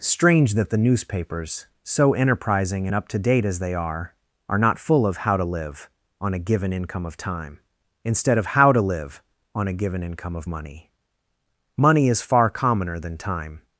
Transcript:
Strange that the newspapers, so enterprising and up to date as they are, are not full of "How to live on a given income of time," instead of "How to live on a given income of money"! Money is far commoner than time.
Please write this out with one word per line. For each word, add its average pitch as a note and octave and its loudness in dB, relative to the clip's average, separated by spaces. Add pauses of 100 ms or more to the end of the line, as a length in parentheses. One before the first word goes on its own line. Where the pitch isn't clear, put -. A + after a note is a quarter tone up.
Strange D#3+ 4
that A2 0
the A2 0
newspapers, F2+ -2 (160)
so C#3 2
enterprising G2 0
and F#2+ -2
up G#2 -4
to G#2+ -4
date A#2+ 2
as F2+ -2
they F2+ -4
are, E2+ -6 (340)
are G2 0
not A2+ 2
full D3 2
of F#2+ 0
"How G#2 0
to F#2 0
live E2 -6 (320)
on G2 -2
a F#2 -2
given F#2+ 0
income F2+ -6
of D#2+ -10
time," D#2+ -8 (460)
instead A2+ 0
of G2 -2
"How C#3 6
to B2 4
live E2 -4 (360)
on G2+ -2
a F#2+ -2
given F#2 -4
income E2+ -8
of E2 -8
money"! D#2 -10 (840)
Money C#3+ 6
is A2+ 0
far A#2+ 4
commoner F#2+ -2
than E2+ -8
time. D#2 -8 (180)